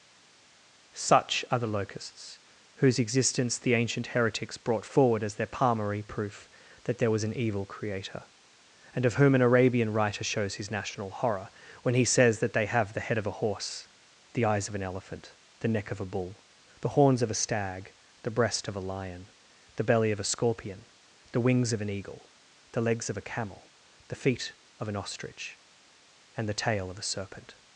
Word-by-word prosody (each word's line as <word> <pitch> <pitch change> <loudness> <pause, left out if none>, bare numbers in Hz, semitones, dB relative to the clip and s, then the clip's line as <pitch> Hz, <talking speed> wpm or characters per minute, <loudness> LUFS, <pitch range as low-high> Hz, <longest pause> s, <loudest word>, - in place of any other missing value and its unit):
Such - - +4
are 125 - +3
the 120 - -3
locusts, 105 -3 -7 0.4
whose 130 -3 +5
existence 125 0 +2
the 125 - +2
ancient 115 +1 0
heretics 115 -3 -1
brought 110 -5 -1
forward 115 -3 +4
as 105 0 -4
their 115 - -2
palmary 105 -5 0
proof 105 -2 -8 0.3
that - - -2
there 120 - +3
was 110 0 +1
an 110 - -2
evil 110 -5 -2
creator, 100 -1 -8 0.7
and 125 0 0
of 125 - +3
whom 140 0 +7
an 130 - +6
Arabian 125 -2 +6
writer 105 0 0
shows 105 -2 -1
his 105 -2 -8
national 100 -1 -5
horror, 105 -2 -2 0.3
when 125 - +1
he 125 0 +5
says 115 -1 +6
that 120 - 0
they 110 -2 +2
have 110 -1 +1
the - - -4
head - - -1
of - - -3
a - - -5
horse, - - -4 0.5
the 120 - +1
eyes 105 0 +1
of 105 - -12
an 100 - -5
elephant, 95 0 -10 0.2
the 115 - -1
neck 110 -2 -1
of 100 - -7
a 100 - -5
bull, 95 +1 -8 0.4
the - - -1
horns 135 -3 +6
of 120 - +1
a 110 - -2
stag, 95 -4 -2 0.3
the - - -4
breast - - +1
of 105 - -6
a 95 -1 -6
lion, 95 0 -9 0.5
the - - -2
belly 110 -2 +4
of 105 - -4
a - - -5
scorpion, 110 -1 -1 0.5
the - - +1
wings 125 -1 +3
of 115 - -1
an 105 - -4
eagle, 100 -1 -9 0.4
the 120 - -1
legs 115 0 0
of - - -5
a - - -7
camel, - - -8 0.4
the - - -8
feet - - -1 0.2
of - - -6
an 105 - -5
ostrich, 100 -2 -8 0.8
and 110 -2 -3
the - - -2
tail 100 -4 -1
of 90 - -13
a - - -4
serpent. - - -7
110 Hz, 190 wpm, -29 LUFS, 100-120 Hz, 0.8 s, whom